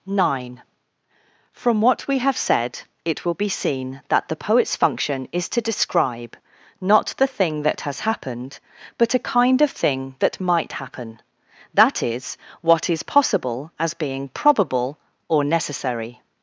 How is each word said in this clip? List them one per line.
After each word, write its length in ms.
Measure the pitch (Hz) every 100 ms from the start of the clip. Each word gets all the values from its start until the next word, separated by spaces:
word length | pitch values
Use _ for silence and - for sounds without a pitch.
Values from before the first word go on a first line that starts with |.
Nine 580 | 190 196 165 135 123 123 _ _ _ _ _ _ _ _ _
From 280 | - 247 214
what 280 | 226 - -
we 100 | 269
have 200 | 262 254
said 440 | - 131 123 - - _
it 200 | - 151
will 100 | 175
be 140 | 170 208
seen 520 | - 175 135 131 135 _
that 220 | 139 -
the 80 | 156
poet's 400 | - 233 - -
function 500 | 160 120 - 135 131
is 160 | 175 -
to 120 | -
describe, 760 | 226 214 - 175 135 120 120 - _ _ - _
not 360 | 185 214 - -
the 100 | 262
thing 360 | - 175 151
that 180 | 147 -
has 200 | 147 135
happened, 600 | 214 220 135 120 131 - _ - - -
but 160 | 233
a 140 | 247 -
kind 340 | 247 254 254
of 100 | 302
thing 440 | - 156 131 135 131
that 180 | 202 -
might 400 | 185 170 - -
happen, 400 | 131 - 113 110 _ _ _ _ -
that 280 | - 240 -
is, 360 | 123 120 - - - -
what 280 | 165 165 -
is 140 | 160
possible 720 | - 285 277 190 127 120 156 -
as 160 | 165
being 360 | - 143 135 139
probable 680 | - 294 269 156 127 127 151 _ _ _
or 160 | 156
necessary. 800 | 143 160 - 143 135 117 113 123 _ _